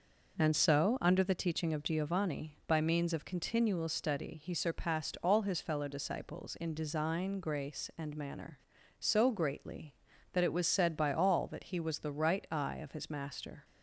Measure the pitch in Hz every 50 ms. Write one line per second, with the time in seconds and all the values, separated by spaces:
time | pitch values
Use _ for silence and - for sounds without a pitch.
0 | _ _ _ _ _ _ _ - 160 156 160 - - - 151 147 160 202 247 -
1 | - 175 185 185 185 185 185 - - 180 160 - - 160 156 147 147 - 160 156
2 | 151 147 170 190 208 185 139 139 151 156 - - _ - 160 156 156 160 165 170
3 | 170 170 165 156 - - 185 175 - - - 233 233 220 190 170 160 160 - -
4 | - 165 143 139 151 - 156 151 - 185 175 - - 170 160 - - 170 160 156
5 | 147 - - - - 175 202 220 202 202 180 - - - 156 147 147 143 139 139
6 | - - - - - - - - - - - - 170 165 156 156 160 147 151 156
7 | 151 160 160 170 185 196 196 196 165 160 151 143 139 143 147 - - - _ -
8 | 160 151 147 147 147 139 139 - - - 139 - _ _ _ _ - - _ _
9 | - - - 214 233 262 226 185 165 139 143 - - - 139 143 160 147 _ _
10 | _ _ - - - _ - 185 180 156 123 175 170 - - - 180 170 160 -
11 | 156 147 135 - 180 196 180 135 - 151 156 - - - 190 170 160 160 151 -
12 | - 151 143 147 156 160 185 - - - - 151 143 139 131 131 143 143 - 151
13 | - - 151 143 139 143 - - - - - 147 - _ _ _